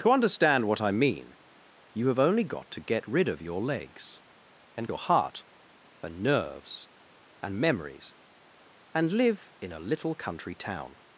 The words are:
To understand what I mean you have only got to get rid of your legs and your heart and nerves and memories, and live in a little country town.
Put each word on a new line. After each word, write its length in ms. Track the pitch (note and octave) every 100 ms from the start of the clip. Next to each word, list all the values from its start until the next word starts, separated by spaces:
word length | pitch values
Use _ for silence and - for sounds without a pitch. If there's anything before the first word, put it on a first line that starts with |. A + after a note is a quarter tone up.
To 80 | A3
understand 560 | C4 A3+ - D#3 C3+
what 160 | G#2+ G#2
I 80 | G#2+
mean 460 | G2+ C#3 D#2 B1 - - - - - -
you 140 | G#2+ B2+
have 100 | B2
only 260 | D3 A3
got 280 | F3 C2+ -
to 180 | - D#2+
get 180 | A2+ -
rid 200 | C3+ D#3
of 120 | D2+
your 220 | E2 F2
legs 580 | B2 B2+ C2+ - - - _ - - - -
and 140 | - A#2
your 140 | D2+
heart 420 | - E3 D2 - - - - - - -
and 180 | E2 E2+
nerves 680 | A#2 C#3 D2 C2+ - - - - - - - -
and 160 | G2 G2
memories, 560 | C3 G#2 D2 C2+ - - - - - - - - -
and 180 | D#3+ D#3+
live 400 | G#3+ B3 G#3 - -
in 120 | F#2+
a 80 | D#2+
little 340 | F2+ D#3 D#3+
country 400 | D#3+ - E2 -
town. 460 | F2 - F2+ C2 C#2 -